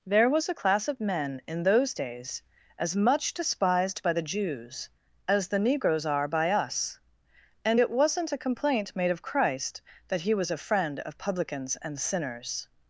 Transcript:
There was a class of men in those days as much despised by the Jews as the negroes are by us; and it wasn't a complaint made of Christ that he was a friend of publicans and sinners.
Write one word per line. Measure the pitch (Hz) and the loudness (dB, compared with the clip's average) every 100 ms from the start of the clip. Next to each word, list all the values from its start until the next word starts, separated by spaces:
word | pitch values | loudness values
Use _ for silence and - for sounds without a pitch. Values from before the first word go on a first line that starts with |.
There | - 208 240 | 2 4 6
was | 302 311 | 4 0
a | |
class | 330 190 202 247 | -2 2 2 0
of | 269 | -2
men | 208 175 139 135 - | -2 0 -2 -6 -6
in | 165 | 0
those | 175 220 269 | 4 4 2
days | - 131 123 123 - _ _ _ - | -2 -6 -6 -10 -12 _ _ _ -6
as | 170 185 | -2 2
much | 214 285 - | 2 2 0
despised | - 320 - 185 180 190 - | -4 -4 0 2 2 0 -2
by | 180 | 0
the | 165 | 0
Jews | 156 190 190 127 120 - - _ _ _ - | -2 -4 -2 -4 -10 -14 -14 _ _ _ 0
as | 202 190 | 0 2
the | 202 | 0
negroes | 214 277 185 160 151 | 2 2 2 2 0
are | 143 147 | 0 0
by | 160 165 | 0 2
us; | 202 123 - - - _ _ _ _ _ _ 220 | 2 0 -4 -6 -10 _ _ _ _ _ _ 2
and | 233 | 4
it | 240 | 4
wasn't | 240 302 359 330 | 4 2 2 -2
a | 277 | -2
complaint | 262 247 294 254 202 | -2 0 2 2 -2
made | 190 180 | -2 0
of | 175 | 0
Christ | - 285 190 131 - - - - _ | -2 2 2 0 -8 -10 -20 -20 _
that | 185 | -4
he | 175 | 0
was | 214 170 | 0 0
a | 160 | -4
friend | - 208 160 139 | 0 0 0 -4
of | - - | -8 -6
publicans | - 180 165 139 131 - | -4 -2 -2 -4 -6 -6
and | 160 143 | -6 -6
sinners. | - 185 139 120 120 - - _ | -4 -2 -4 -6 -8 -10 -10 _